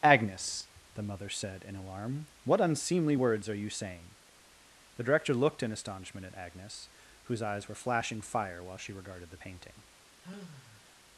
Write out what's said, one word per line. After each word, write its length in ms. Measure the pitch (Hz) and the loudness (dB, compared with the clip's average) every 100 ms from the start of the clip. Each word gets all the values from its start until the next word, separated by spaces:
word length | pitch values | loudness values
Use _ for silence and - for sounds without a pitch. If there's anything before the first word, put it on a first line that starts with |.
"Agnes," 640 | 151 139 107 95 - - - - - | 12 10 8 -2 -6 -6 -8 -18 -12
the 80 | - | -6
mother 260 | 104 98 101 | -6 -4 -6
said 340 | - 101 95 | -4 -6 -6
in 120 | - | -10
alarm, 500 | 98 95 95 110 143 156 - | -10 -8 -6 -4 -6 -8 -8
"what 160 | 123 190 | 4 6
unseemly 560 | 180 147 - 180 156 | 6 2 2 2 4
words 360 | 143 123 110 104 | 4 4 2 0
are 60 | |
you 140 | 104 104 | -4 -4
saying?" 460 | - 101 87 90 - - - - - - - - - | -6 -8 -8 -16 -20 -20 -20 -20 -20 -20 -20 -18 -6
The 60 | |
Director 320 | 120 156 - | 2 4 4
looked 300 | 120 147 - | 4 4 2
in 80 | 117 | -4
astonishment 520 | 107 - 95 92 101 | -4 -8 -10 -12 -12
at 120 | 92 92 | -12 -10
Agnes, 520 | 87 90 98 - - - - - | -10 -12 -14 -14 -16 -20 -20 -20
whose 180 | - 117 | -4 -2
eyes 260 | 107 101 - | 0 -4 -6
were 60 | |
flashing 480 | 107 - 120 - 110 | -6 0 0 0 -6
fire 420 | - 117 98 87 | -2 -2 -2 -6
while 140 | 90 95 | -10 -10
she 160 | - | -10
regarded 380 | 98 95 92 85 | -10 -12 -12 -14
the 80 | 90 | -14
painting. 480 | 98 90 - 107 - - - - 175 202 175 139 117 107 - - - | -14 -14 -16 -20 -20 -20 -20 -20 -16 -14 -14 -16 -20 -20 -20 -20 -20